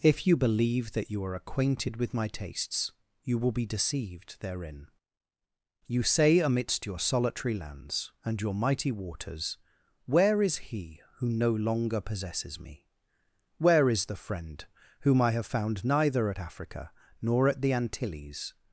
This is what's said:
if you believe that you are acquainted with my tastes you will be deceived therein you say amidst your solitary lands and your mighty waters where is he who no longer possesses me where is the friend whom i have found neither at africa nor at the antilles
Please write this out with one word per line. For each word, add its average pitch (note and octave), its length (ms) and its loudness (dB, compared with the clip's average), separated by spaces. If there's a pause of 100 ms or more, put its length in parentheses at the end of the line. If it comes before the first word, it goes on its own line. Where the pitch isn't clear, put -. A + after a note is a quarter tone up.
if D#3 240 4
you F3+ 100 8
believe A#2 580 2
that - 180 -2
you G2+ 120 -2
are F#2 120 -2
acquainted C3 600 -2
with A#2 140 -2
my A2+ 160 -2
tastes - 640 -6 (300)
you A#2+ 160 -2
will A#2+ 140 2
be A#2 160 -2
deceived G2+ 720 -6
therein D#2+ 480 -8 (960)
you A#2+ 160 0
say D#3 380 6
amidst B2+ 480 0
your F#2 100 -6
solitary A#2+ 560 0
lands D2 580 -8 (140)
and A2 160 -2
your G2+ 140 -2
mighty C3 360 0
waters E2+ 680 -8 (500)
where G3 340 4
is - 300 -2
he E2 300 -10 (160)
who B2 120 -2
no A#2 220 2
longer A2+ 500 0
possesses F#2+ 580 -6
me - 280 -16 (720)
where D#3 320 6
is A2 160 0
the - 160 -8
friend E2 420 -8 (360)
whom C3 200 6
i A#2+ 120 4
have A#2 120 0
found G#2+ 420 -2
neither C3 460 2
at F#2+ 80 -6
africa E2 540 -10 (280)
nor A#2+ 280 4
at C3+ 120 0
the C3+ 120 2
antilles F2+ 840 -4 (180)